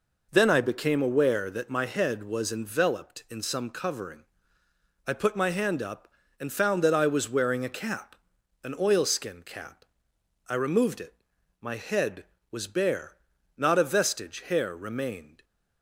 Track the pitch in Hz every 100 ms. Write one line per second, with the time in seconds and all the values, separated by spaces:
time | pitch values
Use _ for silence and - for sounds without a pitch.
0 | _ _ _ 180 220 147 120 117 151 147
1 | 131 131 139 110 95 101 123 127 127 202
2 | 165 110 104 113 107 113 104 120 175 104
3 | - - - 113 - 131 120 - 185 131
4 | 90 76 _ _ _ _ _ _ _ _
5 | - 135 214 208 185 175 208 160 101 107
6 | _ _ _ _ 139 - 202 190 160 156
7 | 151 143 113 135 127 127 127 - 226 180
8 | - - _ _ _ _ 127 139 196 196
9 | 139 - 113 87 - 101 80 - _ _
10 | _ _ _ _ - 123 135 190 240 -
11 | 90 _ _ _ _ _ 117 113 - 214
12 | 127 92 - _ _ 113 98 175 190 104
13 | 73 _ _ _ _ - 147 170 147 190
14 | 180 - 90 - - 175 107 85 104 120
15 | 135 95 76 80 _ _ _ _